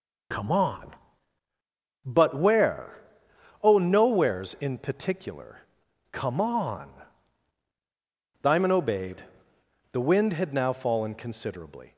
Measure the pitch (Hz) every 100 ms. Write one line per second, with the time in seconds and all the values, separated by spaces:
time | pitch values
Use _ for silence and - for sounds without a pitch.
0 | _ _ _ - 104 185 165 - - -
1 | _ _ _ _ _ _ _ _ _ _
2 | 135 120 156 135 190 220 139 71 62 -
3 | - _ _ _ - _ 214 208 175 196
4 | 233 208 139 92 95 - 143 127 - -
5 | - 185 - 76 62 - _ _ _ _
6 | _ - 131 131 226 233 151 101 139 -
7 | - _ _ _ _ _ _ _ _ _
8 | _ _ _ _ 139 165 185 190 127 98
9 | 92 92 - _ _ _ _ _ _ 127
10 | 127 190 214 160 160 135 131 127 123 113
11 | 110 107 120 110 110 90 80 69 62